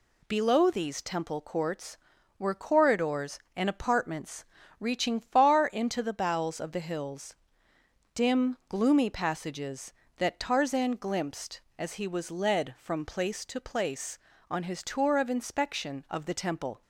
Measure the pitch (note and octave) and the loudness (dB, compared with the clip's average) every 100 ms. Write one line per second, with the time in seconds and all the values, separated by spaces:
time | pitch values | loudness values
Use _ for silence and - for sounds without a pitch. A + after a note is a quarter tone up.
0 | _ _ _ G#3+ A3+ C4 F4+ A3 D#3 C#3 | _ _ _ 0 6 6 6 2 -4 -6
1 | - F3+ E3 D3+ - E3 D#3 F#3+ - - | -6 -6 -4 -6 -4 -2 -2 -4 -10 -18
2 | _ _ _ _ F#3+ F#3+ - D4+ D4+ G3+ | _ _ _ _ -4 -4 2 6 6 4
3 | D#3+ D3 C#3+ - _ - F#3+ G3 - A#3+ | 0 -2 -6 -10 _ -2 -2 -2 2 2
4 | - D#3 - - - - - _ A3 B3 | 2 -8 -8 -16 -18 -20 -20 _ -4 -2
5 | A#3+ A3+ - C4 C#4 D4+ D4+ G3+ A#3 B3 | -2 -2 2 6 6 6 2 0 -2 -2
6 | A3+ G#3+ F3+ E3 D#3+ D#3+ D#3+ F3 E3 D#3+ | -4 -2 0 0 -2 -4 -6 -6 -4 -6
7 | C#3 C#3 - - _ _ _ _ _ _ | -6 -10 -16 -20 _ _ _ _ _ _
8 | _ - A#3+ B3+ B3+ B3 _ F#3+ A#3+ D4 | _ 0 2 4 2 -2 _ 2 6 6
9 | A3+ - F3 D#3 D#3+ C#3+ C#3 C3+ - _ | 4 0 -2 -2 -6 -6 -8 -8 -14 _
10 | _ _ F3 - - B3+ C#4+ C4 B3+ A#3+ | _ _ -2 -2 0 2 4 2 0 -2
11 | G3 F#3+ D3 - - - _ - E3+ - | -2 -2 -2 -8 -14 -14 _ -10 -8 -6
12 | G3 F3 E3+ E3+ G#3 F#3+ D3+ B2+ - D#3+ | -4 -4 -4 -2 2 2 0 -8 -6 -4
13 | D3+ - F#3 G#3+ - B3+ - A#3+ F3+ C3+ | -4 -4 -4 -4 -10 -10 -6 -2 -2 -4
14 | - - _ _ _ F3 F3+ F3+ - - | -10 -12 _ _ _ -6 -4 -8 -6 0
15 | C#4+ C#4+ B3+ B3 - - C#4+ - D3+ C#3 | 2 2 0 -4 -4 -4 -4 -4 -8 -10
16 | - E3 D3+ E3 F#3 E3 C3+ G#2+ | -8 -8 -6 -4 -4 -4 -6 -8